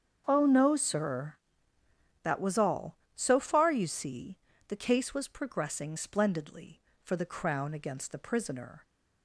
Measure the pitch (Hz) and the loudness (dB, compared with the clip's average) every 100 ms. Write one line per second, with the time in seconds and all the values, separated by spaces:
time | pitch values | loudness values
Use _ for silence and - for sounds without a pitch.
0 | _ _ - 285 294 262 277 302 - 151 | _ _ 2 4 6 8 6 4 0 -2
1 | 156 127 147 - _ _ _ _ _ _ | -2 -4 -6 -14 _ _ _ _ _ _
2 | _ _ 165 - 190 185 202 147 - - | _ _ -4 -2 0 2 2 2 -6 -16
3 | _ - - 254 - 311 330 277 170 - | _ -6 2 2 4 4 4 2 -2 -4
4 | 143 139 - - _ _ _ 202 - 247 | -8 -10 -12 -16 _ _ _ -8 0 0
5 | 254 277 269 - 277 - 147 - 147 156 | 0 -6 -8 -8 -6 -4 -4 -6 -8 -8
6 | - 202 208 165 147 170 - - _ _ | -4 0 0 0 -8 -18 -18 -20 _ _
7 | - 175 170 - 170 143 139 151 151 135 | -6 -4 -4 -4 -2 -2 -4 -6 -8 -8
8 | - 147 - 233 196 127 120 - _ _ | -10 -12 -4 -4 -4 -10 -12 -18 _ _
9 | _ _ | _ _